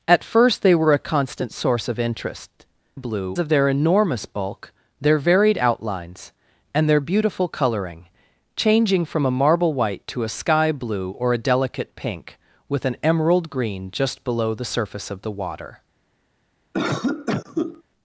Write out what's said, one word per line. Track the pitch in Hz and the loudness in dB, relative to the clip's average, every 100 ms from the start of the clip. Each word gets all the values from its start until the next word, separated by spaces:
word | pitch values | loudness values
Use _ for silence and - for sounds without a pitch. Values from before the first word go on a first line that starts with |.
| - | 4
At | 175 | 2
first | - 226 240 - | 4 4 4 4
they | 190 | 4
were | 170 156 | 6 4
a | 143 | 2
constant | - 151 131 - 127 | 2 0 0 -4 -6
source | - 139 120 - | -2 0 0 -2
of | 113 | -2
interest, | 117 113 - - - _ - _ _ | -2 -4 -8 -10 -18 _ -20 _ _
blue | - 120 107 92 95 | -12 -6 -4 -4 -4
of | 151 | 0
their | 151 139 | 2 2
enormous | 139 160 196 202 120 - | 2 2 2 2 -2 -6
bulk, | 104 98 104 - _ _ _ | -6 -6 -8 -18 _ _ _
their | 147 151 | 2 2
varied | 147 185 214 190 | 4 4 4 2
outlines, | 123 - 107 92 85 90 - _ _ _ _ | 2 0 -4 -6 -8 -14 -20 _ _ _ _
and | 156 156 | 0 2
their | 151 | 2
beautiful | 139 196 214 - 180 | 2 0 0 -2 -4
coloring, | - 131 110 90 82 82 _ _ _ _ - | 0 0 0 -6 -10 -20 _ _ _ _ -2
changing | 220 220 214 185 165 | 2 4 4 0 0
from | 156 139 | 0 0
a | |
marble | 127 143 170 170 | 2 2 4 2
white | 139 107 101 - | 0 -2 -2 -8
to | 123 | -6
a | 110 | -4
sky | - - 156 160 | -4 0 2 2
blue | 147 120 101 92 | 0 -4 -2 -4
or | 95 123 | -2 0
a | 120 | 0
delicate | 120 127 131 - 117 - | 2 0 0 -4 -8 -6
pink, | 127 90 - - _ _ _ | -8 -8 -12 -20 _ _ _
with | 139 | -2
an | 131 - | -2 0
emerald | 156 165 160 180 165 | 0 2 2 2 0
green | 135 117 95 95 | -4 -4 -4 -8
just | - 135 - | -4 -4 -2
below | - 117 113 | -4 0 0
the | 110 123 | -2 -4
surface | - 107 104 - | -4 -4 -6 -10
of | 95 | -8
the | 110 | -8
water. | 101 90 80 80 - _ _ _ _ _ _ _ _ _ - - - 262 - - - - - - - _ _ | -6 -8 -8 -14 -16 _ _ _ _ _ _ _ _ _ -4 -4 -2 -4 -4 -4 -4 -4 -4 -4 -8 _ _